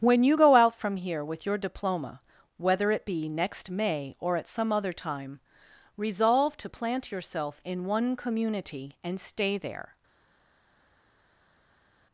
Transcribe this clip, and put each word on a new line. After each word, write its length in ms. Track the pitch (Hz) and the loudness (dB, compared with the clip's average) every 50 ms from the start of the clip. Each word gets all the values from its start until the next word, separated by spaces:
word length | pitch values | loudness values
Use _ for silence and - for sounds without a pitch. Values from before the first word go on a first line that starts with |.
When 220 | 220 240 247 240 247 | 6 6 6 6 6
you 120 | 269 311 | 4 6
go 220 | 302 311 294 269 | 8 8 10 10
out 200 | 240 233 233 - | 10 8 6 4
from 200 | - - 202 202 | -2 -6 -4 -4
here 260 | 185 175 185 170 151 | -4 -4 -4 -4 -4
with 240 | 147 151 165 160 - | -4 -6 -8 -6 -4
your 120 | 202 202 | -4 -4
diploma, 640 | 202 202 196 _ - - 190 185 170 139 120 - - _ _ _ _ _ _ _ | -2 -4 -6 _ -4 -4 -2 -2 -2 -4 -8 -12 -16 _ _ _ _ _ _ _
whether 340 | - 170 185 185 185 202 208 | -2 2 2 2 2 2 0
it 140 | 214 - _ | 0 -2 _
be 240 | 214 185 160 156 | -4 -4 -4 -4
next 420 | 156 151 156 175 202 - - - - | -4 -2 -2 -2 -2 -4 -10 -10 -8
May 460 | 180 196 220 208 160 147 139 135 - | -4 -2 -2 -2 -2 -2 -4 -8 -10
or 200 | _ - 175 175 | _ -4 -2 -2
at 100 | 165 - | -2 -4
some 240 | - - - 226 220 | -6 -6 -4 -2 0
other 220 | 214 208 196 190 170 | 0 0 0 -2 -6
time, 480 | - - 170 147 139 139 135 139 147 _ _ _ _ _ _ - _ _ _ _ | -6 -6 -6 -6 -6 -8 -12 -14 -16 _ _ _ _ _ _ -20 _ _ _ _
resolve 580 | - 208 220 196 175 220 220 240 262 285 302 - | -6 -6 -6 0 2 4 4 6 4 2 0 -2
to 120 | - - | -6 -14
plant 440 | 190 - - 240 226 247 262 - - | -14 -10 -8 -6 -4 -4 -6 -6 -6
yourself 480 | 202 185 175 - - 165 151 147 143 - _ | -8 -8 -8 -6 -6 -6 -6 -6 -8 -10 _
in 180 | 175 180 180 180 | -6 -6 -4 -2
one 320 | 190 208 220 233 247 254 | -2 0 0 0 -2 -2
community 800 | - - 254 226 226 226 220 214 196 - - - 135 135 139 - _ - | -4 -4 -4 -2 -2 -2 -2 -2 -4 -6 -8 -10 -10 -12 -12 -16 _ -8
and 160 | 175 180 190 | -8 -8 -6
stay 380 | - - - - 208 196 202 | -8 -10 -4 -2 -2 -2 -2
there. 400 | 196 - 127 104 101 - - _ _ _ _ _ _ _ _ _ _ _ _ _ _ _ _ _ _ _ _ _ _ _ _ _ _ _ _ _ _ _ _ _ _ _ _ _ _ _ _ _ _ _ _ | -4 -6 -8 -10 -10 -14 -16 _ _ _ _ _ _ _ _ _ _ _ _ _ _ _ _ _ _ _ _ _ _ _ _ _ _ _ _ _ _ _ _ _ _ _ _ _ _ _ _ _ _ _ _